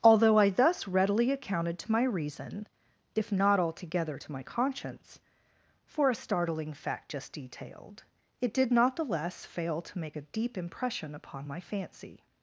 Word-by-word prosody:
Although 220 -1 +9
I 205 -1 +7
thus 255 - +3
readily 200 +6 +3
accounted 170 -11 -2
to 220 - -4
my 225 +2 +4
reason, 195 - -3 0.5
if 220 0 -1
not 200 0 +5
altogether 165 -2 -2
to 145 - -12
my 135 -2 -6
conscience, 260 - -4 0.7
for 290 -3 +2
a 250 - +2
startling 160 -6 -2
fact 145 - -6
just 140 -2 -7
detailed, 150 - -12 0.4
it 245 -3 0
did 260 -2 +3
not 245 +2 +5
the 325 - -1
less 175 - -3
fail 165 -2 -3
to 175 - -9
make 155 -2 -6
a 150 - -6
deep 220 - -4
impression 175 - -4
upon 145 -1 -11
my 145 +4 -7
fancy. 190 +1 -8
190 Hz, 165 wpm, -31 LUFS, 160-230 Hz, 0.7 s, Although